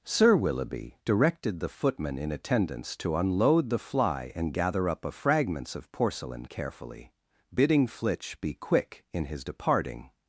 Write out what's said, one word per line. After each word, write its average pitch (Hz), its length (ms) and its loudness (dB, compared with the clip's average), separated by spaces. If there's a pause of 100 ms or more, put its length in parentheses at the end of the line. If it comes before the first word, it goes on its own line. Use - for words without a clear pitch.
Sir 220 320 6
Willoughby 64 680 -2
directed 110 540 2
the 80 100 -4
footman 76 480 -2
in 76 140 -4
attendance 76 680 -2
to 82 180 -2
unload 107 540 2
the 113 100 -2
fly 73 560 -2
and 82 180 -2
gather 90 360 0
up - 160 -4
a 71 60 -2
fragments 101 640 -2
of 71 160 -12
porcelain 64 560 -4
carefully, 60 680 -10 (400)
bidding 143 320 6
Flitch - 560 -4
be 78 140 -2
quick - 580 0
in 82 120 -2
his 69 200 -8
departing. 71 680 -4 (200)